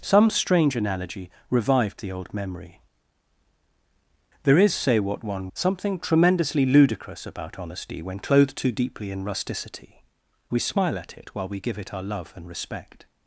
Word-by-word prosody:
Some 210 Hz, +2 st, +6 dB
strange 170 Hz, -9 st, +3 dB
analogy 95 Hz, -3 st, -4 dB, 0.2 s
revived 125 Hz, -3 st, +2 dB
the 100 Hz, -4 st, -6 dB
old 95 Hz, 0 st, -9 dB
memory. 95 Hz, -4 st, -8 dB, 1.6 s
There 135 Hz, +2 st, +6 dB
is 205 Hz, +2 st, +6 dB
say 120 Hz, -5 st, +2 dB
what 100 Hz, +1 st, -3 dB
one 95 Hz, -3 st, -6 dB
something 185 Hz, +1 st, -1 dB
tremendously 165 Hz, -4 st, +3 dB
ludicrous 135 Hz, -3 st, +4 dB
about -, -, -10 dB
honesty -, -, -8 dB
when 95 Hz, +3 st, -7 dB
clothed 140 Hz, +5 st, +4 dB
too 130 Hz, -, 0 dB
deeply 115 Hz, -4 st, -4 dB
in 95 Hz, 0 st, -6 dB
rusticity. 100 Hz, -1 st, -7 dB, 0.5 s
We 120 Hz, -, 0 dB
smile 185 Hz, -, 0 dB
at -, -, -11 dB
it -, -, -18 dB
while 95 Hz, -2 st, -4 dB
we 100 Hz, 0 st, -7 dB
give 120 Hz, +2 st, -4 dB
it 100 Hz, -, -10 dB
our 95 Hz, -1 st, -6 dB
love 100 Hz, -4 st, -7 dB
and 85 Hz, +1 st, -13 dB
respect. 85 Hz, -, -9 dB
115 Hz, 160 wpm, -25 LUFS, 95-145 Hz, 1.6 s, Some